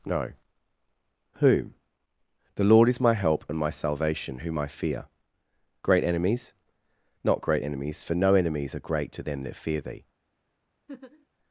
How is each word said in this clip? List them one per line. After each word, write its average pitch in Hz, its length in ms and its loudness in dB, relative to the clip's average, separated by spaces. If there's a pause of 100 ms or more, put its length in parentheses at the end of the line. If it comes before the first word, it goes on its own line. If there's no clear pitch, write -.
No. 71 260 -2 (1040)
Whom? 87 400 2 (800)
The 101 80 0
Lord 110 260 8
is 123 100 -2
my 120 140 4
help 87 360 0
and 78 80 -4
my 76 120 0
salvation, 76 680 -4
whom 82 200 -4
I 71 100 -2
fear? 71 380 -6 (760)
Great 92 220 2
enemies? 87 500 -2 (720)
Not - 180 0
great 78 220 0
enemies, 73 400 -6
for - 120 -4
no 95 200 4
enemies 78 400 0
are 73 60 -8
great 76 320 -4
to - 100 -10
them 69 200 -6
that 64 140 -10
fear 78 260 -4
thee. 55 240 -12 (1500)